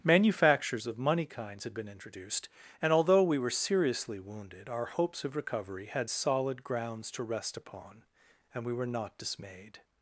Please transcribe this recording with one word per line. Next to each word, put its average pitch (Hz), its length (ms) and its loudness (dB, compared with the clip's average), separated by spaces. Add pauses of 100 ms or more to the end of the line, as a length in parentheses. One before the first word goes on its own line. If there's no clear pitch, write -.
Manufactures 160 840 6
of 110 100 -6
money 151 280 2
kinds 101 380 -10
had 110 100 -8
been 107 140 -6
introduced, 98 640 -10 (320)
and 160 100 2
although 165 300 8
we 170 160 4
were 123 140 0
seriously 131 680 0
wounded, 95 500 -12
our 120 180 -4
hopes - 400 -2
of 135 100 -6
recovery 101 520 -6
had 120 220 -4
solid 135 560 0
grounds 117 480 -4
to 127 120 -6
rest 113 340 -4
upon, 98 460 -16 (500)
and 120 100 -6
we 120 100 -2
were 123 120 -2
not 117 320 -4
dismayed. 98 640 -12 (220)